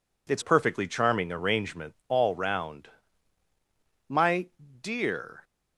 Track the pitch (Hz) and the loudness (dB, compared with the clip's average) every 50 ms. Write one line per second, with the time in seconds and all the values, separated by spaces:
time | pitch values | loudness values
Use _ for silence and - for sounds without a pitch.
0 | _ _ _ _ _ - 139 - - - 165 151 - 120 - - 101 87 - - | _ _ _ _ _ -4 -4 -4 2 4 4 4 4 2 0 0 -4 -4 0 2
1 | 117 117 117 104 90 85 87 82 87 98 110 110 101 98 - 85 78 78 _ _ | 2 4 4 2 0 -2 -4 -2 0 0 0 0 -2 -4 -8 -10 -12 -12 _ _
2 | _ _ 127 127 123 107 90 82 95 98 101 92 82 78 76 73 73 - - _ | _ _ 2 2 2 2 0 -2 -2 -2 -2 -2 -4 -6 -10 -16 -20 -20 -20 _
3 | _ _ _ _ _ _ _ _ _ _ _ _ _ _ _ _ _ _ _ _ | _ _ _ _ _ _ _ _ _ _ _ _ _ _ _ _ _ _ _ _
4 | _ _ 139 151 165 170 175 180 180 - _ _ 147 143 135 123 - 196 226 240 | _ _ 2 2 4 4 2 0 -4 -8 _ _ -20 -20 -20 -14 -10 -8 -6 -2
5 | 202 120 90 71 - - - - _ _ _ _ _ _ _ | -2 -2 -4 -4 -8 -14 -18 -20 _ _ _ _ _ _ _